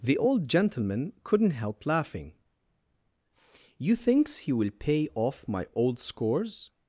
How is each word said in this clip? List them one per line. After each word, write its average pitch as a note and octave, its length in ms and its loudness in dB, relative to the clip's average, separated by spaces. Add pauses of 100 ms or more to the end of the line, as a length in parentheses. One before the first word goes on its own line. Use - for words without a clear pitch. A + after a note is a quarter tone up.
The B2 140 2
old A#3 300 2
gentleman C3 640 0 (120)
couldn't G#3+ 260 2
help A2 340 -6
laughing. C#3+ 480 -4 (1400)
“You A3+ 200 2
thinks C#4 400 2
he - 160 -4
will G#2+ 180 0
pay D3+ 420 -2
off A#2 340 -2
my F#2 280 -4
old B2 240 2
scores? D#3+ 720 -4 (160)